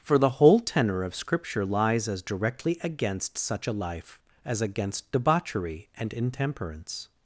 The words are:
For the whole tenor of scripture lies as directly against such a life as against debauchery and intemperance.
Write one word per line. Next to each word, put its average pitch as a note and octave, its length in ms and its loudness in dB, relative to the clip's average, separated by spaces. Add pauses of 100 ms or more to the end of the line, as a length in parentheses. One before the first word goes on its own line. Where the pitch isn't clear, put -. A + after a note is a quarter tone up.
For D3 160 2
the C3 240 4
whole E3+ 180 10
tenor G#2 440 0
of F#2 100 -4
scripture - 500 -4
lies G#2+ 440 0
as F#2+ 160 -4
directly A#2 580 -2
against A#2 560 -4
such - 300 -4
a A#2+ 40 -2
life F2+ 480 -6 (240)
as A#2+ 160 -4
against G2 520 -4
debauchery B2 840 -2
and A2 160 -6
intemperance. A#2+ 960 -6 (160)